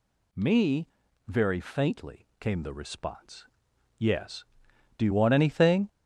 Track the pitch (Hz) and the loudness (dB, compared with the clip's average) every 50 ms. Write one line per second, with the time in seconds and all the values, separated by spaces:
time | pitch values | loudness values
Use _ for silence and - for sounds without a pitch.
0 | _ _ _ _ _ _ _ 92 98 139 220 240 214 151 135 151 165 _ _ _ | _ _ _ _ _ _ _ -2 0 2 2 2 2 2 0 -2 -4 _ _ _
1 | _ _ _ _ _ - 90 120 107 98 92 90 - - - - 139 156 - - | _ _ _ _ _ -4 0 0 2 2 0 -4 -6 -6 -4 -2 -2 -2 -2 -4
2 | - 71 60 - _ _ _ _ - 113 98 87 76 76 69 71 71 - - - | -12 -16 -16 -18 _ _ _ _ -6 -4 -4 -4 -6 -8 -10 -10 -12 -12 -12 -8
3 | - 76 - - _ - - - - _ _ _ _ _ _ _ _ _ _ _ | -8 -8 -8 -10 _ -20 -20 -20 -20 _ _ _ _ _ _ _ _ _ _ _
4 | 110 110 98 - - - - - - _ _ - _ _ _ _ _ _ _ - | 0 0 0 0 -4 -12 -16 -18 -18 _ _ -20 _ _ _ _ _ _ _ -2
5 | 113 104 98 101 110 117 131 143 156 151 - - 165 170 175 190 202 - _ _ | 0 0 2 4 4 4 4 4 4 2 4 4 4 4 4 2 -2 -4 _ _
6 | _ | _